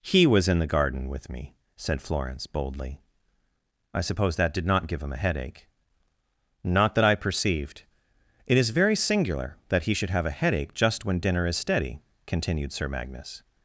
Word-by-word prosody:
"He 185 Hz, -2 st, +7 dB
was 105 Hz, -, +5 dB
in 95 Hz, -2 st, +4 dB
the 80 Hz, -1 st, 0 dB
garden 65 Hz, -4 st, 0 dB
with 70 Hz, -1 st, -10 dB
me," 65 Hz, +3 st, -12 dB, 0.2 s
said -, -, -4 dB
Florence, 65 Hz, -3 st, -5 dB
boldly. 70 Hz, -1 st, -7 dB, 0.9 s
"I -, -, -1 dB
suppose 95 Hz, -6 st, -1 dB
that 85 Hz, -3 st, +1 dB
did 90 Hz, -, -3 dB
not 95 Hz, -3 st, +2 dB
give 80 Hz, -3 st, -6 dB
him 70 Hz, -1 st, -7 dB
a -, -, -8 dB
headache." 65 Hz, -, -4 dB, 1.0 s
"Not 100 Hz, +4 st, +3 dB
that 115 Hz, -, +5 dB
I 105 Hz, 0 st, +7 dB
perceived." 90 Hz, -8 st, -2 dB, 0.6 s
"It 125 Hz, -, +4 dB
is 125 Hz, -3 st, +5 dB
very 195 Hz, -, +4 dB
singular 165 Hz, -, 0 dB
that 90 Hz, -3 st, +2 dB
he 110 Hz, -, 0 dB
should 105 Hz, -1 st, -2 dB
have 90 Hz, -2 st, 0 dB
a 75 Hz, -4 st, -5 dB
headache 70 Hz, -, 0 dB
just 110 Hz, 0 st, +1 dB
when 90 Hz, -3 st, -1 dB
dinner 90 Hz, -2 st, 0 dB
is 85 Hz, 0 st, 0 dB
steady," -, -, -1 dB, 0.2 s
continued 80 Hz, -5 st, -3 dB
Sir 70 Hz, -, -3 dB
Magnus. 65 Hz, -1 st, -9 dB
85 Hz, 180 wpm, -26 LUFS, 70-100 Hz, 1.0 s, He